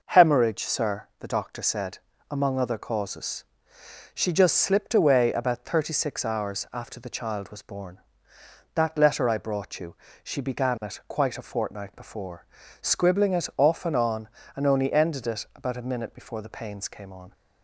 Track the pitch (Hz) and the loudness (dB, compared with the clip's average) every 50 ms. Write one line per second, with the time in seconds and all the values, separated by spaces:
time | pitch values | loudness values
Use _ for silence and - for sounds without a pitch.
0 | _ - - 185 170 160 147 131 117 113 104 - - - - - 113 107 101 104 | _ 6 8 8 10 10 8 4 4 2 0 -4 -6 -6 -2 0 0 0 -2 -4
1 | - _ _ _ - 110 123 110 101 - - - 101 - - 107 98 92 - - | -8 _ _ _ -8 -2 -2 -2 -2 -4 -12 -6 -4 -4 -2 -2 -4 -6 -8 -12
2 | _ _ _ _ _ _ 147 139 139 139 131 131 127 113 117 104 - - 117 107 | _ _ _ _ _ _ -4 -2 0 0 0 0 0 -2 -2 -6 -4 -4 -2 -2
3 | 101 95 - 82 - - - - _ _ _ _ _ _ _ - - - - - | -2 -4 -8 -10 -10 -10 -10 -10 _ _ _ _ _ _ _ -20 -20 -20 -20 -20
4 | - - _ - - 185 160 180 185 175 - - - - 190 208 - _ - 214 | -20 -18 _ -4 -2 -2 4 4 4 4 4 0 0 2 0 0 0 _ 2 4
5 | 170 147 135 127 123 120 - - 117 131 120 - _ - - 160 147 - 151 - | 6 6 6 6 4 2 0 0 -2 -2 -4 -4 _ -2 -2 -2 -2 -2 -4 -4
6 | - 143 _ - - 113 113 110 104 101 98 - - - - 120 120 - - 120 | -4 -4 _ -4 -4 -4 -2 -2 -4 -4 -6 -8 -10 -8 -10 -10 -10 -10 -14 -14
7 | - 120 - - 123 113 107 104 98 - 107 98 - - 101 101 98 90 90 - | -12 -10 -10 -8 -6 -4 -4 -6 -6 -8 -14 -16 -14 -12 -10 -10 -10 -10 -14 -16
8 | _ _ _ _ _ _ - - - - - - _ _ _ 165 160 160 - 151 | _ _ _ _ _ _ -20 -20 -20 -20 -20 -20 _ _ _ -2 -2 -2 4 4
9 | 147 147 131 - 135 117 113 107 - 110 104 104 98 _ - - 95 85 - _ | 4 4 4 2 0 0 0 -2 -2 -4 -4 -4 -6 _ -4 -4 -4 -4 -4 _
10 | - - - _ _ - - 143 123 135 120 - 135 131 123 113 107 101 - - | -20 -20 -20 _ _ -6 -6 -4 -2 -2 0 2 2 2 2 0 -4 -8 -10 -12
11 | _ _ - - 143 131 - 127 - - - 123 110 - - 104 101 98 _ - | _ _ 0 2 2 2 0 -6 -12 -4 -2 -2 -2 -2 -4 -8 -10 -10 _ -18
12 | 98 - - 110 95 92 87 - _ _ _ - - - - _ - - - - | -18 -10 -8 -8 -8 -8 -10 -12 _ _ _ -20 -20 -20 -20 _ -4 -4 0 2
13 | 175 180 180 196 208 196 185 175 - - _ - 139 156 160 - - 170 156 127 | 2 2 4 4 2 2 2 -2 -2 -4 _ 4 4 4 4 2 -4 -2 0 2
14 | 117 117 110 110 110 - _ - - - - 147 143 143 139 135 135 127 - 151 | 0 0 -2 -4 -8 -12 _ -20 -20 -14 -6 0 2 2 4 4 2 2 4 2
15 | 156 170 151 135 110 120 110 107 - _ _ - - 127 120 123 117 127 127 117 | 2 2 0 -4 -4 -4 -4 -4 -8 _ _ -8 -6 -6 -6 -6 -6 -6 -4 -4
16 | 117 - _ - - - 123 110 104 107 - - 113 107 104 98 - - - - | -6 -8 _ -18 -12 -10 -8 -8 -8 -10 -12 -10 -10 -10 -8 -8 -10 -12 -12 -14
17 | 101 98 95 92 90 110 - _ _ _ _ _ | -14 -14 -14 -16 -16 -18 -20 _ _ _ _ _